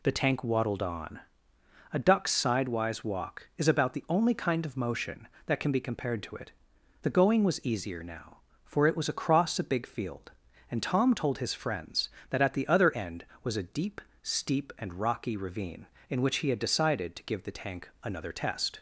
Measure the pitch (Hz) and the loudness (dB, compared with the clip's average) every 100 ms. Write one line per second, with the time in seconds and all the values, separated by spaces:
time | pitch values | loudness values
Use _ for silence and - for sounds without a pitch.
0 | - - 135 131 120 113 110 98 95 85 | 0 0 0 0 0 2 2 0 -2 -4
1 | 78 - - _ _ _ _ - - 147 | -8 -12 -18 _ _ _ _ -20 -6 2
2 | 123 190 - - 131 123 131 113 113 110 | 4 4 2 -2 2 2 2 0 -2 -2
3 | 110 95 80 - - - 151 147 131 135 | -4 -4 -4 -10 -20 0 2 4 2 -2
4 | - 180 226 240 - 165 160 123 120 117 | -2 2 2 2 0 0 -2 -2 -2 -2
5 | - - - - - 147 147 135 - 117 | -4 -10 -14 -16 -2 0 2 0 -2 -6
6 | 123 113 - - - _ _ _ _ _ | -4 -4 -6 -12 -14 _ _ _ _ _
7 | 143 180 190 226 202 - - 107 101 87 | 2 6 6 6 4 2 0 -2 -2 -8
8 | 85 82 - - _ _ _ 147 147 165 | -8 -12 -14 -20 _ _ _ 4 4 4
9 | 151 - - 160 170 - - 127 - - | -4 -2 4 6 6 -2 0 -2 -2 -6
10 | 92 71 - - _ - - 120 - 185 | -6 -8 -18 -20 _ -20 -6 -4 0 2
11 | 254 233 147 127 123 - 123 98 80 - | 4 2 0 -2 -6 -4 -4 -6 -6 -6
12 | - - - 127 139 139 131 180 175 123 | -6 -12 -4 0 2 0 2 6 6 4
13 | 90 85 - - 127 104 90 143 202 - | -6 -8 -14 -8 -4 -4 -4 -4 -4 -6
14 | - _ - - - 135 139 - 98 87 | -20 _ -6 -6 -2 -2 -2 -10 -8 -2
15 | 110 117 - 104 95 98 92 82 95 _ | -2 0 -4 -4 -4 -4 -6 -8 -16 _
16 | - 127 131 - 143 113 113 - 156 131 | -6 0 0 0 0 0 0 2 2 0
17 | 87 - - 104 - - 101 90 - _ | -4 -8 -6 -4 -4 -10 -10 -10 -12 _
18 | 117 85 85 - 135 - - - | -8 -6 -6 -4 -4 -2 -6 -6